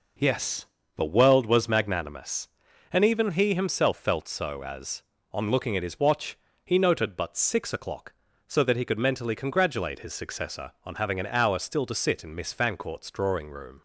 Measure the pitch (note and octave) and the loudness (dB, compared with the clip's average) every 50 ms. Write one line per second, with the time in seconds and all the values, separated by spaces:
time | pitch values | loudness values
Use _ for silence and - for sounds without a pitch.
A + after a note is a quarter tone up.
0 | _ _ _ - C#3+ C#3 A#2+ - - - - - - _ _ _ _ _ _ - | _ _ _ 0 0 0 0 0 -4 -8 -8 -8 -12 _ _ _ _ _ _ -4
1 | D#2 D#2 E2 A2 B2+ C3+ C3+ C3+ A#2+ G#2 A#2 A#2 G#2 G#2 A2 A2 G#2 G2+ F#2+ F2 | -4 2 6 8 8 8 8 6 6 4 4 4 4 4 2 2 2 2 -2 -2
2 | D#2+ D2 D2 C#2 - - - - - _ _ _ _ _ _ _ _ _ - F3+ | -2 -6 -10 -12 -10 -8 -8 -8 -8 _ _ _ _ _ _ _ _ _ 2 4
3 | G3+ A3+ A3+ G#3 A3+ G#3 D#3+ E3+ G3+ G#3 G3 F3 G3 F3+ - - D#3 A#2 F#2 - | 4 4 4 2 0 0 2 2 2 2 2 0 0 -2 0 2 2 2 2 0
4 | - G#2 F2+ D#2+ - - - - E2+ D2+ C#2+ C#2 C2+ C#2 C#2 C2+ C2+ - - - | 0 0 0 0 -2 -8 -8 -6 -6 -6 -6 -6 -8 -8 -10 -10 -10 -10 -12 -12
5 | _ _ _ _ _ _ - G2+ G#2+ G#2 A#2 C3 - B2 G#2 F#2 F2 F2 - _ | _ _ _ _ _ _ -4 -2 0 2 0 0 0 0 -2 -2 -2 -4 -2 _
6 | C#3+ D3 D3+ - - - - _ _ _ _ _ _ - F3+ F#3 F#3 F3+ E3+ - | 4 4 4 2 -2 -14 -14 _ _ _ _ _ _ 0 2 4 4 4 2 2
7 | A2+ G2+ F#2 - F2 - _ - - - - A3+ - - - - - F#2+ D#2 - | 0 -2 -2 -6 -6 -6 _ -2 -2 0 0 -2 -2 -2 -8 -6 -6 -8 -8 -8
8 | _ - _ _ _ _ _ _ _ _ - D#3 C3+ A#2+ A#2+ A#2+ B2+ - A2+ G#2 | _ -20 _ _ _ _ _ _ _ _ 0 2 4 4 2 0 2 0 0 2
9 | B2 C3+ C3 - A#2 A#2 A2 - C3 C#3 C3+ F#3 F#3 E3+ - A2+ F2+ D2+ C#2+ - | 2 0 0 0 -2 -4 -4 -2 -4 -2 2 2 2 2 0 -2 -4 -4 -6 -8
10 | - E2+ - - F2+ - - - D#2+ D2 - - C#2 C2+ _ _ _ F#2 F2 - | -10 -12 -10 -10 -10 -10 -6 -6 -6 -6 -6 -12 -12 -14 _ _ _ -12 -4 -4
11 | G#2+ G2 G2 F#2 F#2+ G#2 A#2+ A#2+ A#2+ A2 F#2+ F2+ - - - D3+ C3 - A#2+ - | -2 -2 -2 -4 -4 -2 0 2 2 2 2 0 -2 -4 -2 -4 -2 -2 -4 -2
12 | - D#3 A2+ - - D#2+ D#2 F2 E2 - - - A#2+ A#2 G2 - - - D#2+ - | -2 -2 -2 -2 -6 -10 -10 -8 -8 -8 -4 -2 -2 -2 -2 -4 -8 -8 -8 -10
13 | - - - - G2 G2 F#2+ E2+ D2 D2 C#2+ C#2+ C2+ B1+ C2+ C#2+ | -12 -12 -4 -2 0 0 0 -2 -4 -8 -12 -12 -14 -14 -16 -18